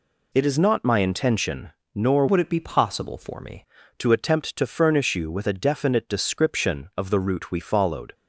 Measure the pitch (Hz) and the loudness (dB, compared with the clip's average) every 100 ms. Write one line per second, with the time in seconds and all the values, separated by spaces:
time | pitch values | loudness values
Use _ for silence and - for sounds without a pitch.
0 | _ _ _ 131 143 135 190 220 120 113 | _ _ _ 0 0 2 2 2 2 2
1 | 92 90 127 110 - 65 69 _ _ 101 | 2 2 0 0 -2 -6 -12 _ _ -2
2 | 117 143 139 190 165 170 - - 110 - | 2 2 4 2 2 -4 0 0 0 -4
3 | - - - - - - _ - - _ | -8 -10 -12 -12 -12 -14 _ -20 -20 _
4 | 120 113 - 160 - - 131 - 160 151 | 2 2 4 -2 -2 -4 -4 2 4 4
5 | 131 92 80 87 107 98 139 147 135 120 | 0 -2 -4 -2 -4 0 -2 0 0 0
6 | - 101 - - 160 - 107 73 73 - | -2 -4 -4 0 0 0 -2 -4 -6 -8
7 | 95 101 95 92 - 87 - 107 95 71 | 0 0 0 -4 -4 -6 -2 0 0 -2
8 | 58 _ | -10 _